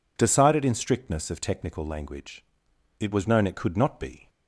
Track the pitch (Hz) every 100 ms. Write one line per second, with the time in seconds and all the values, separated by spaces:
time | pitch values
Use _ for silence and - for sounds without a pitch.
0 | _ - 117 - 143 151 139 113 - 123
1 | - 78 - 82 - 92 92 - 78 76
2 | 73 71 - - _ _ _ _ _ _
3 | 104 101 101 113 98 - 107 87 143 -
4 | 78 - _ _